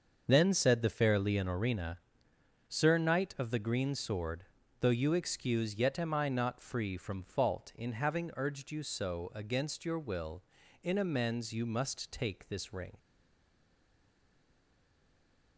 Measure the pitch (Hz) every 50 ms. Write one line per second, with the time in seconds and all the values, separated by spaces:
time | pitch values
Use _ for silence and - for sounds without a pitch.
0 | _ _ _ _ _ - 123 147 175 196 190 - - 135 120 117 113 110 - -
1 | 117 110 107 101 98 104 101 101 95 92 90 90 110 127 120 95 85 82 82 -
2 | _ _ _ _ _ _ _ _ _ _ _ _ _ _ - - 156 156 165 165
3 | 160 160 165 180 196 - - - 127 113 123 117 101 113 117 127 131 139 143 -
4 | - - 107 90 85 80 82 85 - - _ _ _ _ _ _ - 123 123 117
5 | 131 147 165 180 160 - - - - 127 117 113 113 107 104 101 120 135 - -
6 | 170 160 156 147 147 143 127 123 120 123 - - - - - 120 110 98 92 87
7 | - - 98 95 90 - - - 131 107 90 - - - - - 117 123 110 107
8 | 143 151 147 170 170 160 - - 135 147 143 135 135 - 147 151 143 - - -
9 | 101 92 87 85 87 - - 107 107 104 123 131 147 147 - - - 170 165 165
10 | 151 123 95 87 80 78 80 90 _ _ _ - - - - _ - 175 185 208
11 | 196 180 151 123 120 117 113 120 117 113 113 113 120 117 110 117 139 - - -
12 | - - - - 127 107 - _ - - 104 92 - - - 92 87 92 - -
13 | _ _ _ _ _ _ _ _ _ _ _ _ _ _ _ _ _ _ _ _
14 | _ _ _ _ _ _ _ _ _ _ _ _ _ _ _ _ _ _ _ _
15 | _ _ _ _ _ _ _ _ _ _ _